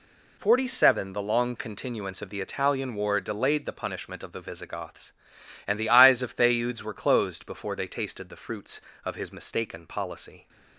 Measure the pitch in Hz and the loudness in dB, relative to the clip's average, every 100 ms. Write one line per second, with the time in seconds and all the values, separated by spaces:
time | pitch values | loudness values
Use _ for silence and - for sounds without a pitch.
0 | _ _ _ _ 196 233 254 - 147 107 | _ _ _ _ 2 4 2 4 6 6
1 | 98 98 101 113 123 120 117 101 127 117 | -2 -4 0 2 2 -2 -8 -6 -6 -4
2 | 95 95 98 98 95 - 139 135 135 104 | -4 -6 -6 -6 -6 0 0 2 -2 -2
3 | 104 101 98 104 131 151 131 - 107 92 | 0 0 -2 0 0 0 -4 -6 -6 -6
4 | - 92 92 92 92 90 87 82 80 - | -8 -10 -10 -10 -8 -10 -8 -8 -10 -14
5 | - _ _ - - - - 104 110 120 | -20 _ _ -20 -20 -14 0 0 6 10
6 | 131 123 127 - 123 120 120 117 107 101 | 10 8 -2 2 4 4 -2 -4 -8 -2
7 | 143 127 98 85 - 95 104 98 92 - | 2 4 2 -4 -10 -8 -6 -4 -4 -4
8 | 104 - 95 101 - 110 - - - - | -6 -8 -12 -12 -8 -8 -6 -14 -14 -10
9 | 92 92 92 92 - 117 113 90 82 - | -8 -6 -8 -6 -4 -4 -4 -10 -8 -6
10 | 92 85 - 82 _ _ _ | -6 -6 -12 -14 _ _ _